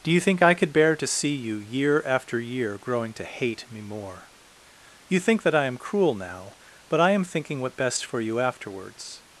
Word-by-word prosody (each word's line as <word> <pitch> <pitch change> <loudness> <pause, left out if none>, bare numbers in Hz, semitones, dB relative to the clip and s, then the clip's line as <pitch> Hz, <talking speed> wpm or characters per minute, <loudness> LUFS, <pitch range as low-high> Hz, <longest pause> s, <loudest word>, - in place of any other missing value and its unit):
Do - - -4
you 175 +2 +5
think 185 0 +1
I 175 0 +8
could 175 -4 -1
bear 155 0 +6
to 150 - -5
see 145 +2 0
you 115 -5 -6
year 135 +8 0
after 130 -2 -1
year 120 -4 -5
growing 115 0 -4
to - - -11
hate 120 -4 -5
me 110 -3 -14
more? 100 -3 -13 0.8
You 185 - +2
think 220 +4 +2
that - - +3
I 150 -2 +4
am 125 -2 -4
cruel 190 - 0
now, 90 0 -13 0.3
but 160 -1 +1
I 175 +3 +6
am 200 -1 +2
thinking 155 -5 -6
what 130 0 -6
best 130 -2 -1
for 125 - -5
you 110 +1 -3
afterwards. 105 -6 -6
130 Hz, 210 wpm, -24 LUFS, 110-160 Hz, 0.8 s, I